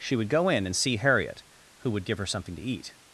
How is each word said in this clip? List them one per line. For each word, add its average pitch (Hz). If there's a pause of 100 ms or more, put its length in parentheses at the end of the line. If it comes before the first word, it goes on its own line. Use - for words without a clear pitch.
She -
would 110
go 165
in 110
and 92
see -
Harriet, 110 (340)
who 127
would 101
give 110
her 98
something 92
to -
eat. 117 (200)